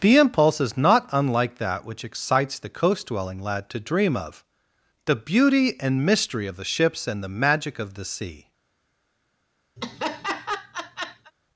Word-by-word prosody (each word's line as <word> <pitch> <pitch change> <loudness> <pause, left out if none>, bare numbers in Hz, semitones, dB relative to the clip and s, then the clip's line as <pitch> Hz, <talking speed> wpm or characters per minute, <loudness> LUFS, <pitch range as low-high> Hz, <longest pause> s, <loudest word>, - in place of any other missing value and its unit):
The 220 +8 +8
impulse 155 - +6
is 125 -5 -1
not 195 - +5
unlike 125 -3 0
that 90 +2 -4
which 115 0 -11
excites 130 +4 -1
the - - -12
coast 190 +4 0
dwelling 95 -4 -6
lad 100 0 -5
to 120 - -7
dream 165 - +1
of - - -8 0.6
"The - - +3
beauty 255 - +3
and 135 +1 0
mystery 195 - +2
of 95 - -8
the 95 - -12
ships 165 +11 +1
And 105 - -5
the 95 - -8
magic 145 +6 +1
of 100 -3 -8
the 100 -1 -11
sea." 85 -8 -9
130 Hz, 145 wpm, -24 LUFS, 105-170 Hz, 0.6 s, The